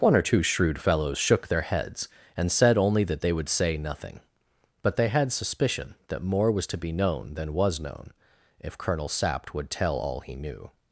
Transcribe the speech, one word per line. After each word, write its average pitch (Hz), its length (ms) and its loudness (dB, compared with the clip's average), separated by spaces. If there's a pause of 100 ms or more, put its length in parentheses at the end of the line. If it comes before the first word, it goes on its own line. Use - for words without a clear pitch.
One 120 140 6
or 92 80 6
two 95 200 2
shrewd 80 380 0
fellows 76 400 0
shook - 300 2
their 82 140 0
heads - 460 -4 (280)
and 87 160 0
said 120 260 6
only 104 240 4
that 80 180 0
they 87 120 2
would 80 160 -2
say 85 280 0
nothing, 76 440 -8 (640)
but 104 120 2
they 117 120 2
had 131 240 2
suspicion - 640 -4 (100)
that 64 160 -6
more 98 300 2
was 98 160 -2
to - 100 -6
be 82 140 -4
known 80 420 -2
than 78 180 -6
was 87 280 2
known, - 320 -10 (480)
if - 180 -12
Colonel 78 300 -2
Sapt - 480 -4
would 73 160 -6
tell 80 240 0
all 65 240 -4
he 67 160 -12
knew. 67 340 -10 (220)